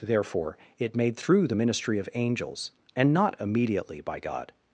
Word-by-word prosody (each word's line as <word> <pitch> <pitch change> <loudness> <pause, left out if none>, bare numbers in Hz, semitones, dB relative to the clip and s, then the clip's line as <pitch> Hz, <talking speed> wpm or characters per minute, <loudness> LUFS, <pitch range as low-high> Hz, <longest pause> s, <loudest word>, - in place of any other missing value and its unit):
Therefore 110 -2 -1 0.2
it 115 -1 -2
made 120 -1 +2
through 180 - +4
the 115 - -1
ministry 110 -1 +1
of 95 - -6
angels, 120 0 -2 0.2
and 140 +3 +5
not 200 - +3
immediately 105 +1 -1
by - - -6
God. - - -7
120 Hz, 165 wpm, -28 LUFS, 110-125 Hz, 0.2 s, and